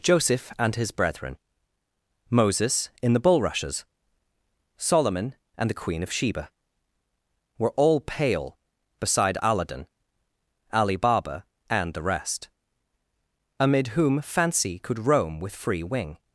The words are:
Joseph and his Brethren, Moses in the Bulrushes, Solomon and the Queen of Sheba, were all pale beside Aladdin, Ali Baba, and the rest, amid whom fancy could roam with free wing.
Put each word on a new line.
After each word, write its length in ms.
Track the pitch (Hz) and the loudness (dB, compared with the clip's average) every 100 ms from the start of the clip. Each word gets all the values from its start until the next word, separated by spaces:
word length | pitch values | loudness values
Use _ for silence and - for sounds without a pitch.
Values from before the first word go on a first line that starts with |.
Joseph 500 | - 175 - 127 - - | 4 4 4 0 -2 -2
and 180 | 117 113 | -2 0
his 160 | 113 | -4
Brethren, 440 | - 87 - 65 65 _ _ _ _ _ _ _ _ _ | 0 -2 -2 -10 -12 _ _ _ _ _ _ _ _ _
Moses 580 | 117 104 95 117 - - _ | 2 4 2 -2 -2 -6 _
in 100 | 120 | 2
the 80 | 120 | 4
Bulrushes, 640 | 175 170 92 - 71 - - _ _ _ _ _ _ _ _ _ | 4 4 2 -4 -8 -10 -12 _ _ _ _ _ _ _ _ _
Solomon 580 | - 165 123 90 120 - _ - | 2 2 2 0 -4 -8 _ -4
and 140 | 113 | -2
the 80 | - | -2
Queen 240 | - 82 | -4 -4
of 80 | 87 | -4
Sheba, 380 | - 123 78 76 _ _ _ _ _ _ _ _ _ _ - | -2 -2 -2 -10 _ _ _ _ _ _ _ _ _ _ -4
were 160 | 113 - | -2 4
all 240 | 151 151 | 4 4
pale 580 | - - 143 85 67 _ _ _ _ _ | 0 -2 0 0 -4 _ _ _ _ _
beside 380 | 104 - 98 92 | -2 2 2 2
Aladdin, 440 | 110 113 85 64 - _ _ _ _ _ _ _ _ | 0 0 -2 -8 -14 _ _ _ _ _ _ _ _
Ali 240 | 110 104 95 | 0 0 2
Baba, 480 | 120 113 78 69 _ _ _ | 2 2 0 -12 _ _ _
and 240 | 110 85 | -2 -2
the 80 | 82 | -4
rest, 480 | 85 87 - - - _ _ _ _ _ _ _ _ _ _ _ | -2 -2 -4 -10 -10 _ _ _ _ _ _ _ _ _ _ _
amid 300 | 139 139 131 | 2 2 0
whom 320 | 110 151 139 | 0 0 0
fancy 600 | - - 170 - 98 87 | -2 -2 0 0 -4 -6
could 260 | - 110 113 | -6 -2 2
roam 340 | 147 82 80 | 2 0 -6
with 160 | 95 - | -8 -6
free 280 | - 90 | -4 -4
wing. 340 | 85 127 80 73 _ | -4 -6 -6 -12 _